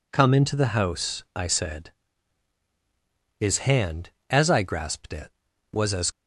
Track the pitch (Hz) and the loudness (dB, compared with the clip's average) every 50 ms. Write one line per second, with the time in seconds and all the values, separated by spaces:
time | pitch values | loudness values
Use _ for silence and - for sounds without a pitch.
0 | _ _ - - 139 127 131 139 143 - - 139 139 123 98 113 101 87 87 - | _ _ 2 4 4 6 6 4 4 2 2 0 -2 0 2 0 0 0 -2 -4
1 | - - - - - _ _ 92 90 87 - - 90 80 76 80 82 - _ _ | -6 -8 -8 -10 -14 _ _ -8 -4 -2 -2 -2 -2 -6 -8 -12 -14 -16 _ _
2 | _ _ _ _ _ _ _ _ _ _ _ _ _ _ _ _ _ _ _ _ | _ _ _ _ _ _ _ _ _ _ _ _ _ _ _ _ _ _ _ _
3 | _ _ _ _ _ _ _ _ 110 101 - - - 127 139 131 101 85 78 82 | _ _ _ _ _ _ _ _ 0 0 0 0 0 0 0 0 0 -2 -6 -8
4 | 85 - _ _ _ _ - 139 156 160 165 120 98 - 95 80 76 78 - - | -10 -12 _ _ _ _ 2 2 4 4 2 2 0 -2 -6 -8 -6 -8 -10 -10
5 | - - 95 76 - - _ _ _ _ _ _ _ _ - 107 107 104 98 90 | -10 -14 -14 -14 -14 -16 _ _ _ _ _ _ _ _ -2 -2 -2 0 -2 -2
6 | 85 - - _ _ | -2 -4 -6 _ _